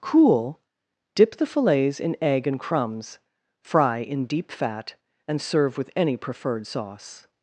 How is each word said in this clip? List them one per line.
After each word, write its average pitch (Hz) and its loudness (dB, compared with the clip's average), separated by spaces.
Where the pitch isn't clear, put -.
Cool, 156 4
dip 220 4
the 311 -2
fillets 143 2
in 165 -2
egg 139 0
and 135 -2
crumbs, 110 -4
fry 131 2
in 131 -6
deep - -6
fat, 113 -8
and 151 -4
serve 143 0
with 139 -8
any 147 0
preferred 117 -8
sauce. - -12